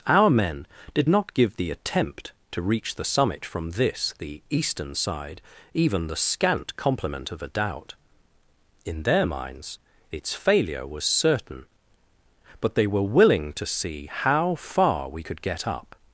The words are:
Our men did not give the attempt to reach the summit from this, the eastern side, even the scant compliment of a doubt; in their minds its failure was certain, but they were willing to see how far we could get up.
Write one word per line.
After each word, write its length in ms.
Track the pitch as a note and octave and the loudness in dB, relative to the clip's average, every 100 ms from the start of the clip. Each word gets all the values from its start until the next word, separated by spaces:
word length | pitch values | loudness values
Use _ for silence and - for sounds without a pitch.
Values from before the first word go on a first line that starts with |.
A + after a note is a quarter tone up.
| - | 4
Our 220 | E3+ G#3+ | 6 8
men 360 | A#2+ F#2 C#2+ - - - | 6 2 -2 -12 -20 -4
did 160 | - C#3+ | 0 4
not 260 | G3+ G3 | 2 2
give 240 | - A2+ - | 2 2 2
the 140 | F2 | -4
attempt 640 | C#2+ - F#2 D#2+ - - _ _ | -4 -2 0 -2 -6 -18 _ _
to 100 | - | -4
reach 340 | F2+ A2+ - | -2 -2 -4
the 100 | - | -8
summit 400 | F2 - C3 D2 | -2 2 2 0
from 280 | - F2 E2 | -8 -6 -4
this, 420 | F2+ B2+ - F2 - | 0 0 0 -8 -6
the 240 | - D2+ _ | -10 -10 _
eastern 460 | D3 - - C#2+ | -2 -2 -4 -6
side, 460 | C#2 - D#2 D2 D#2+ - - - | -4 -4 -4 -8 -12 -18 -20 -8
even 340 | - E3 F#2+ D#2+ | 0 2 2 -2
the 100 | D#2+ | -2
scant 580 | - - F#3 D3+ - - | -4 0 0 0 -4 -2
compliment 540 | C#3 C3 D#2 C#2 - | -2 0 -4 -6 -8
of 120 | F2 | -10
a 60 | D#2+ | -6
doubt; 460 | - G#2 C#2+ - - _ _ _ _ _ _ _ _ | -4 -4 -4 -14 -20 _ _ _ _ _ _ _ _
in 180 | - D#2+ | -8 -4
their 240 | D#2 F3+ C3 | 0 2 0
minds 520 | C2+ C2 C2+ - - _ _ _ | -4 -8 -12 -14 -16 _ _ _
its 220 | D#2 - | -10 -8
failure 540 | - - G3+ F#2 C2+ C2+ | -2 2 4 2 -4 -8
was 180 | D2+ | -6
certain, 600 | - - D#3+ C#3+ - C2 - _ _ _ _ _ _ _ - - | -2 2 2 2 -2 -14 -16 _ _ _ _ _ _ _ -20 -2
but 140 | - | 0
they 120 | - G#2 | 2 2
were 160 | G2+ | 2
willing 500 | G2 B2+ G#3+ G2 D2+ | 4 6 6 6 -2
to 140 | - - | -6 -6
see 420 | - F2+ D2+ C#2+ | -4 -6 -6 -10
how 440 | - C3+ D3 F3 | -2 2 2 2
far 540 | E3+ - - F3+ D#2+ C2+ | -2 -2 2 4 2 -4
we 140 | D#2+ | -8
could 200 | - - | -8 -6
get 260 | F#2+ E2+ A2+ | -4 -4 -4
up. 280 | C#2+ - - _ | -6 -10 -20 _